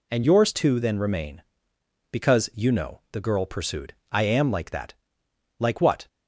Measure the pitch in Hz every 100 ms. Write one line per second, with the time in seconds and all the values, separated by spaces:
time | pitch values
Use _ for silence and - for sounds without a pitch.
0 | _ 120 120 196 214 - 151 123 117 104
1 | 104 92 73 71 _ _ _ _ _ _
2 | _ 117 - 123 - - 120 113 71 -
3 | _ - 104 101 92 - 82 73 69 -
4 | _ 104 107 123 143 92 82 76 58 -
5 | _ _ _ _ _ _ 117 - - -
6 | - _